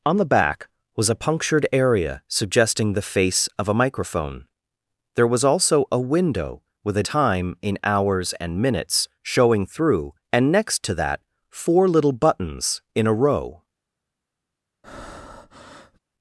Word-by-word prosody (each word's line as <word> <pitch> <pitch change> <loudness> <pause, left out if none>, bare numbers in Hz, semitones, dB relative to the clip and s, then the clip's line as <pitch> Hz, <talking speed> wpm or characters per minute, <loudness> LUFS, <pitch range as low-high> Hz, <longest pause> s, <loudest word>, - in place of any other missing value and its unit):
On - - +2
the - - +2
back - - +1 0.3
was 110 +1 +2
a 115 - -4
punctured 155 -1 0
area 130 -2 +1
suggesting 110 0 +1
the 105 0 -4
face 95 -1 +2
of 105 - -3
a 105 - 0
microphone; 85 - -3 0.7
there 120 - +5
was 125 +2 +1
also 145 +1 +4
a 125 - +1
window 125 - -2 0.2
with 105 0 -3
a 105 - +2
time 95 -12 -1
in 100 -1 -4
hours 100 -3 0
and 85 +4 -6
minutes 130 -5 +1
showing 115 -6 +2
through 85 - -1 0.2
and 125 +4 +3
next 210 +3 +1
to - - -2
that - - -3 0.3
four 185 +2 +2
little 155 -5 +3
buttons 90 - -1
in 110 - +1
a 110 - +3
row. 140 +5 -1
115 Hz, 135 wpm, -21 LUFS, 95-140 Hz, 0.7 s, there